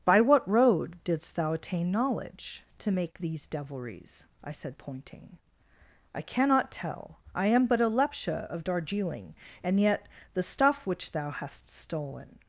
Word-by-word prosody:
'By 180 Hz, +3 st, +8 dB
what 275 Hz, 0 st, +6 dB
road 205 Hz, -6 st, +4 dB
didst 170 Hz, -1 st, -3 dB
thou 160 Hz, -2 st, 0 dB
attain 175 Hz, +2 st, -2 dB
knowledge 245 Hz, +7 st, -3 dB, 0.2 s
to 210 Hz, -, -1 dB
make 180 Hz, -4 st, -2 dB
these 160 Hz, -4 st, -5 dB
devilries?' 140 Hz, -6 st, -9 dB, 0.2 s
I 145 Hz, -, -9 dB
said, 145 Hz, -2 st, -7 dB
pointing. 135 Hz, -1 st, -14 dB, 0.8 s
'I -, -, -5 dB
cannot 265 Hz, +1 st, +3 dB
tell. -, -, -8 dB, 0.2 s
I 190 Hz, +3 st, +1 dB
am 245 Hz, +3 st, +6 dB
but 240 Hz, -1 st, +3 dB
a 230 Hz, -, +5 dB
Lepcha 275 Hz, +5 st, 0 dB
of 170 Hz, -2 st, -7 dB
Darjeeling, 175 Hz, -, -3 dB, 0.3 s
and 185 Hz, +2 st, +2 dB
yet 205 Hz, 0 st, +3 dB, 0.2 s
the 185 Hz, -, 0 dB
stuff' 280 Hz, +8 st, +3 dB
'Which 180 Hz, -1 st, -3 dB
thou 150 Hz, -2 st, -3 dB
hast 140 Hz, 0 st, -9 dB
stolen.' 150 Hz, -5 st, -8 dB
180 Hz, 155 wpm, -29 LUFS, 155-230 Hz, 0.8 s, By